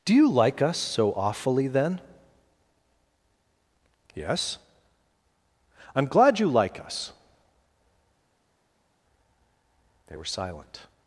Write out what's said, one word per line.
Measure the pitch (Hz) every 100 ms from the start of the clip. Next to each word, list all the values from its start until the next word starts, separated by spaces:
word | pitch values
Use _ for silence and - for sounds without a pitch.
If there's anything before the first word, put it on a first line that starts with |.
"Do | -
you | 247 302
like | 127 117 -
us | 147 170
so | - - 107
awfully, | 98 98 107 135 131 135
then?" | 131 156 185 - - _ _ _ _ _ _ _ _ _ _ _ _ _ _ _ _ _ _ _
"Yes." | - 90 170 - - _ _ _ _ _ _ _ _ _ _ _ _ -
"I'm | 135
glad | 139 190 269 214
you | 202
like | 120 98 -
us." | - - - - _ _ _ _ _ _ _ _ _ _ _ _ _ _ _ _ _ _ _ _ _ _ _ _ _ _ _ _ _
They |
were | - -
silent. | - 92 85 - - - _